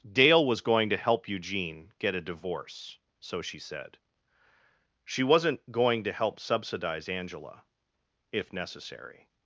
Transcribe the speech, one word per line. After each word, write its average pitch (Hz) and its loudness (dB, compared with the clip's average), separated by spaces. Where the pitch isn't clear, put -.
Dale 143 8
was 117 2
going 110 4
to 98 0
help 117 2
Eugene 90 -6
get 101 -2
a 90 -4
divorce, 82 -10
so - -8
she 78 -10
said. - -12
She - -2
wasn't 156 4
going 117 2
to 101 0
help 107 -2
subsidize 87 -4
Angela, 85 -10
if 104 -4
necessary. - -12